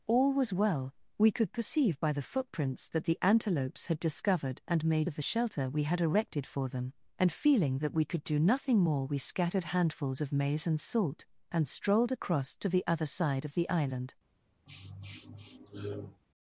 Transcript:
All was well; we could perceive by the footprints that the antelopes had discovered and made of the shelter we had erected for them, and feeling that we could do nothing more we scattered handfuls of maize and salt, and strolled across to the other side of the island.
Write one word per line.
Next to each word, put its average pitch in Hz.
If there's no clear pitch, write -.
All 262
was 269
well; 175
we 214
could -
perceive 233
by 156
the 143
footprints -
that -
the 165
antelopes 185
had 160
discovered 156
and 165
made 160
of 147
the 143
shelter 220
we 147
had 170
erected 165
for 135
them, 127
and 180
feeling 180
that 151
we 160
could 151
do 147
nothing 220
more 151
we 143
scattered 175
handfuls 156
of 147
maize 143
and 156
salt, -
and 160
strolled 220
across 156
to -
the 180
other 165
side 143
of 147
the 170
island. 131